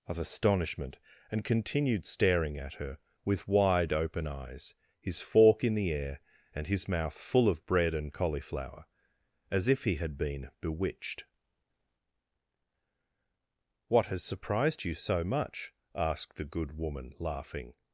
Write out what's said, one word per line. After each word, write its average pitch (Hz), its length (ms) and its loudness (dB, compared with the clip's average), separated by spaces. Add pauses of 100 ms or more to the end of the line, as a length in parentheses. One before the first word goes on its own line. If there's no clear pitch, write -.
of 82 100 -4
astonishment 82 800 0 (300)
and 110 140 -2
continued 117 600 0
staring 85 520 2
at 69 180 -8
her 69 220 -8 (260)
with 101 240 0
wide 92 460 4
open 80 340 -2
eyes, 65 460 -10 (260)
his - 220 -4
fork 110 420 8
in 117 100 2
the 101 180 0
air, 69 300 -4 (320)
and 76 140 -6
his 95 200 0
mouth 82 260 -2
full - 360 2
of 85 180 0
bread 85 280 2
and 76 180 -4
cauliflower, 73 760 -4 (640)
as 98 180 0
if 131 160 2
he 90 120 2
had 76 220 -4
been 71 320 -4 (100)
bewitched. 82 640 -4 (2750)
"What 117 180 4
has 92 180 -4
surprised 113 600 -2
you 85 100 -2
so 87 300 -2
much?" - 500 -6 (200)
asked 80 420 -4
the 85 80 -8
good 76 340 -6
woman, 69 400 -6
laughing. 71 560 -8 (200)